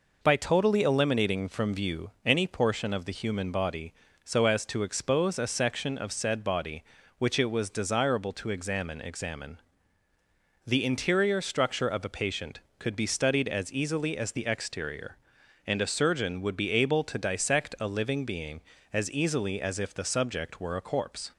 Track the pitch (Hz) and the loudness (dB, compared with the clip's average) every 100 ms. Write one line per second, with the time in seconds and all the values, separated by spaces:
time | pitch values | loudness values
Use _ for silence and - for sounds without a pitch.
0 | _ _ 151 147 - 175 220 208 165 135 | _ _ 2 4 4 4 4 4 4 4
1 | 143 120 104 95 98 - 107 98 98 80 | 4 4 4 2 -2 0 0 0 0 -2
2 | 90 _ - 147 185 - 117 104 107 98 | -6 _ 2 4 2 2 2 2 -2 -2
3 | 87 95 113 104 92 95 92 82 82 _ | -4 -4 -2 0 0 0 0 -2 -10 _
4 | _ _ - 120 113 107 - 113 101 - | _ _ 0 4 6 4 0 -2 -2 -2
5 | - 139 185 175 120 - 120 - 143 139 | 2 2 2 0 -4 0 0 0 -4 -4
6 | 107 - 113 110 104 90 80 78 _ - | -6 -2 -2 0 0 0 -2 -10 _ -20
7 | - _ 120 - 123 113 101 - 95 110 | -20 _ 0 2 2 2 -2 -2 0 2
8 | 139 117 98 - 117 95 98 98 85 78 | 2 2 -2 -6 -6 -4 -2 -2 -2 -6
9 | 85 - 87 76 71 85 _ _ _ _ | -10 -8 -8 -6 -10 -14 _ _ _ _
10 | _ _ _ _ _ _ - 131 123 127 | _ _ _ _ _ _ 0 2 2 0
11 | - 185 202 196 - - 131 - 123 107 | 2 2 2 0 -2 2 2 2 0 0
12 | 98 - 101 - 82 - _ _ 117 104 | -4 -2 -2 -2 -8 -12 _ _ -4 -2
13 | 107 - 131 139 127 101 90 135 147 160 | -2 2 2 2 2 -2 -2 -4 -2 -2
14 | 156 - 110 127 117 113 - - 76 73 | -2 -2 -4 -2 -2 -2 -4 -6 -6 -8
15 | - - _ _ - _ - 101 101 - | -12 -16 _ _ -20 _ -4 0 0 2
16 | 151 160 98 90 98 92 101 110 135 156 | 2 2 -2 0 -4 -2 0 2 4 2
17 | 151 113 98 92 - 143 - - 107 101 | 0 -4 -2 -2 2 0 0 -6 -4 -2
18 | 110 139 127 87 78 78 - - _ 107 | -2 -2 -4 -6 -6 -10 -16 -20 _ -2
19 | 104 139 160 151 98 95 92 92 98 - | -2 0 0 0 0 -2 -2 -2 -4 -4
20 | 95 127 127 92 80 - 87 90 - 143 | -2 0 0 -2 -6 -6 -4 -4 -2 -4
21 | - - - | -4 -10 -12